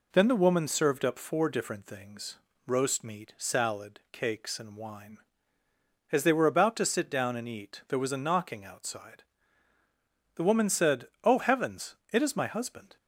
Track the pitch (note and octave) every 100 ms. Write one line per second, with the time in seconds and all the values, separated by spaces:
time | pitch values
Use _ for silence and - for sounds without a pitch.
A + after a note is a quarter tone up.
0 | _ F3+ G#3+ A#3+ F3+ F3 D3+ - D3+ C3+
1 | F3 - - D#3+ D#3+ B2 - G#2 - G2+
2 | G2+ G#2 - - _ _ - B2 C3+ -
3 | A2+ G#2 G#2+ - - C#3 A#2 G2+ G#2 -
4 | _ - B2 G#2+ - - A2 G#2 A2 G#2
5 | G#2 G#2+ _ _ _ _ _ _ _ _
6 | _ D3+ D#3 D#3 D#3 C#3 G#3 A3 F3 -
7 | - C3+ B2 A#2+ A#2 A2+ G2+ - _ C3
8 | C3 C3+ D3 F3+ E3+ A2 F#2+ F#2+ - G#2+
9 | A2+ A2+ _ _ _ _ _ _ _ _
10 | _ _ _ - F3 A3 G#3 - D#3+ C3
11 | - _ G#3 B3 - C4 C#3+ F#2 - _
12 | _ A3 D4 E3+ A#2+ G#3+ B3 - - _